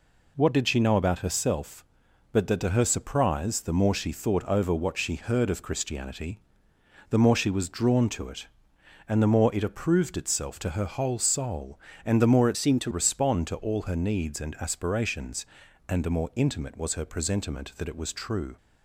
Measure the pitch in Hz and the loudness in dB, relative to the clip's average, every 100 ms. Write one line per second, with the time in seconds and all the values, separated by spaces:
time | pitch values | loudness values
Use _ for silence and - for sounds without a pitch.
0 | _ _ _ - 156 131 123 123 113 107 | _ _ _ 2 4 4 2 2 4 4
1 | 90 90 92 - 131 80 - - _ _ | 4 0 -2 -2 -2 -2 -6 -18 _ _
2 | _ _ _ 110 90 101 98 107 117 - | _ _ _ 0 2 0 2 2 2 0
3 | - 143 117 73 95 - - 87 98 98 | -2 2 2 2 -2 -4 -2 2 2 2
4 | 87 80 120 92 - 101 92 82 87 - | -4 -4 0 0 0 0 0 0 -2 -4
5 | - 80 - 123 110 85 - 80 - 71 | -6 -6 -2 0 0 -2 -6 -8 -6 -8
6 | 65 - 78 107 _ _ _ _ _ - | -10 -10 -10 -10 _ _ _ _ _ -20
7 | - 110 117 117 104 95 87 - 117 123 | -2 4 4 4 2 -2 -4 -2 2 2
8 | 117 - 65 65 - _ _ _ - - | 0 -4 -10 -12 -18 _ _ _ -20 -20
9 | - 110 107 113 110 104 101 - - 180 | -2 2 6 6 4 2 -4 -4 0 2
10 | 175 - - - 69 - 92 82 98 - | 2 -4 -4 -6 -6 -6 -6 -4 -4 -4
11 | 135 120 - - 131 80 67 - - - | -4 0 0 0 -2 -6 -8 -16 -20 -12
12 | 113 117 117 127 120 - 147 127 - 87 | 2 4 6 8 6 2 2 2 0 0
13 | - - 139 95 82 85 - 107 92 85 | -2 0 0 0 -2 -4 -2 -4 -2 -2
14 | 92 104 80 73 78 - 85 - 87 107 | 0 -2 -4 -6 -10 -6 -6 -4 -2 -2
15 | 110 - 64 64 - - - _ - 90 | -2 -4 -8 -10 -12 -20 -20 _ -4 -2
16 | 82 85 82 120 143 95 69 - 80 - | 0 0 -2 0 0 -2 -8 -6 -6 -6
17 | 78 - 78 98 - 67 69 - 82 78 | -6 -6 -2 -2 -4 -8 -10 -10 -10 -8
18 | 80 - - 107 67 - _ _ | -10 -10 -6 -6 -6 -12 _ _